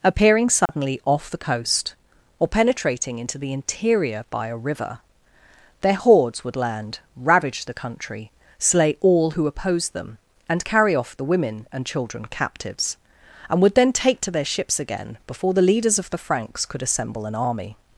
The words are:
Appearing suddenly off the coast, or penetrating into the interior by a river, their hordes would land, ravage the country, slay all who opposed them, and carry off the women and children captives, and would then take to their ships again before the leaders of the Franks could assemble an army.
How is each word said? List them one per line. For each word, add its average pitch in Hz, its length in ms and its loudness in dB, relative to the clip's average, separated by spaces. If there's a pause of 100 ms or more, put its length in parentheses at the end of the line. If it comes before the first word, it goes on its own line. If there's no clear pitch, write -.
Appearing 214 460 4
suddenly 135 560 0
off 143 240 0
the - 80 -8
coast, - 560 -4 (460)
or 165 80 2
penetrating 165 720 0
into 123 180 -8
the 139 160 -6
interior 139 760 -2
by 113 160 -4
a 117 100 -8
river, 120 400 -6 (840)
their 196 120 2
hordes 185 500 4
would 123 120 -8
land, 110 440 -4 (160)
ravage 151 500 2
the 120 80 -10
country, 110 580 -12 (260)
slay 160 440 2
all 170 300 6
who 156 160 0
opposed 170 480 -2
them, 98 260 -12 (300)
and 170 140 0
carry 214 320 2
off 123 220 -2
the 135 80 -6
women 131 480 -2
and 131 120 -6
children 117 400 -6
captives, - 720 -6 (540)
and 175 120 2
would 196 140 4
then 254 160 6
take 262 300 0
to 190 100 -6
their 156 140 -2
ships - 340 -4
again 110 480 -8
before - 260 -2
the 190 80 4
leaders 208 380 4
of - 120 -8
the 170 60 -6
Franks - 480 -4
could 131 180 -8
assemble 117 420 -4
an 107 100 -6
army. 110 420 -4 (220)